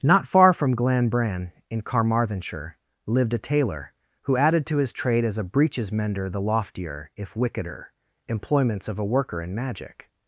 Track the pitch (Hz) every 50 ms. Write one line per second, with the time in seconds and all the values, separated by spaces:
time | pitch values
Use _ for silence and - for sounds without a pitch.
0 | - 139 175 196 - - - 185 185 185 175 - 151 131 127 117 120 131 127 123
1 | 123 117 110 120 120 110 92 90 90 87 _ _ _ _ 113 113 107 - - 120
2 | 113 113 113 117 117 104 107 92 - - - 78 76 80 - _ _ _ _ _
3 | _ - 113 131 127 113 117 110 - - 147 147 139 104 80 73 67 - _ _
4 | _ _ _ _ _ - 131 123 139 156 160 165 143 - 156 143 139 123 - -
5 | - 131 117 120 117 113 98 110 98 92 - 135 151 156 - 131 110 95 107 107
6 | 107 107 101 98 95 95 87 98 98 107 107 113 104 - _ 92 90 78 73 73
7 | 78 - _ - 101 - - 110 123 117 - - 87 85 78 - - - _ _
8 | _ _ _ _ _ - 113 104 - - 147 143 135 120 107 98 - - 101 101
9 | 104 101 117 135 135 - - 85 85 85 95 110 131 135 120 - - - - -
10 | - _ _ _ _